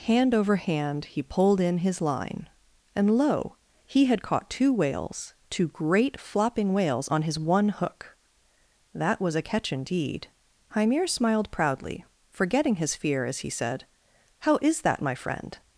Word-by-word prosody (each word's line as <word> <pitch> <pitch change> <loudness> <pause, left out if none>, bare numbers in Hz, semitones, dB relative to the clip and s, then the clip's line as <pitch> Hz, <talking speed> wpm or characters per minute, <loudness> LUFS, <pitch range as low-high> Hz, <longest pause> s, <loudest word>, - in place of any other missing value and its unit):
Hand 245 +2 +4
over 210 -2 +4
hand 150 -6 -2
he 150 - -5
pulled 190 +5 +3
in 175 0 +2
his 185 +1 -1
line, 165 +5 -3 0.5
and 205 +2 +4
lo! 290 +1 +1 0.3
he 275 0 +5
had 240 -4 +2
caught - - -2
two 270 +1 +3
whales 160 - -3 0.2
two 180 - +1
great 185 - +1
flopping 210 -2 0
whales 150 -9 +1
on 155 0 +1
his 160 -1 -2
one 180 +6 +3
hook! - - -7 0.8
That - - 0
was 175 -4 -1
a 160 - 0
catch 215 -7 -3
indeed. 140 +3 -4 0.4
Hymir 245 +12 +2
smiled 225 - +1
proudly, 150 -6 -2 0.3
forgetting 245 - +1
his 155 -4 0
fear 140 -5 -1
as 130 +3 -4
he - - -7
said, - - -4 0.5
"How 305 -1 +4
is 310 +2 +2
that, - - +1
my - - -1
friend? - - -8
195 Hz, 160 wpm, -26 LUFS, 155-225 Hz, 0.8 s, he